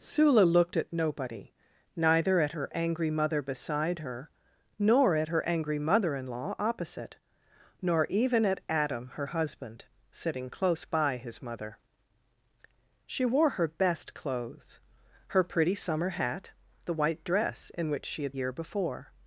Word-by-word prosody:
Sula 285 -10 +6
looked 175 0 +4
at - - -1
nobody, 145 - -3 0.4
neither 165 +3 +4
at 150 -1 +1
her 145 -4 -4
angry 165 -1 -1
mother 155 0 +1
beside 150 +5 -2
her, 130 -1 -8 0.5
nor 225 - +6
at 155 0 +1
her 165 0 0
angry 160 -3 0
mother 165 +1 +2
in 130 -1 -5
law 130 +10 -5
opposite, 225 +3 -4 0.7
nor 165 -3 +3
even 230 +2 +2
at 190 -1 +1
Adam 145 -6 -1
her 140 -2 -4
husband, 140 -7 -5 0.3
sitting 130 -6 -4
close 175 +3 0
by 155 -6 +1
his 120 0 -10
mother. 115 -2 -8 1.3
She 255 - -1
wore 280 +5 +4
her 170 -8 0
best 170 +2 -1
clothes, 125 -4 -6 0.5
her 185 - +4
pretty 175 +1 +1
summer 175 -1 -2
hat, 125 +1 -3 0.3
the 170 - -2
white 155 0 0
dress 195 +5 -1
in 165 -3 -2
which 145 - -3
she 150 - -5
had 140 -1 -3
year 130 -1 -2
before. 165 - -5
160 Hz, 150 wpm, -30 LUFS, 140-180 Hz, 1.3 s, Sula